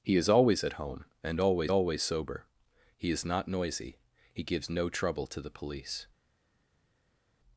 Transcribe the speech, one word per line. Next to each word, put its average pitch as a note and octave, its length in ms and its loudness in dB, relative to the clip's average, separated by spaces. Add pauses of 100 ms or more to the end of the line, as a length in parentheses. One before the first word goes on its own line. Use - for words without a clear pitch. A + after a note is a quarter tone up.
He G2 120 4
is E2+ 140 4
always A2+ 340 6
at C#2+ 100 -2
home, C#2+ 320 -8 (180)
and E2 160 -2
always F#2 340 2
always F2+ 340 2
sober. D2+ 440 -4 (500)
He F2 140 -2
is D2+ 160 -2
not F2 220 -2
noisy. E2+ 500 -4 (340)
He E2+ 120 -8
gives E2 260 -4
no F2 180 0
trouble D#2 400 -2
to - 140 -8
the C#2+ 80 -10
police. - 560 -10 (1500)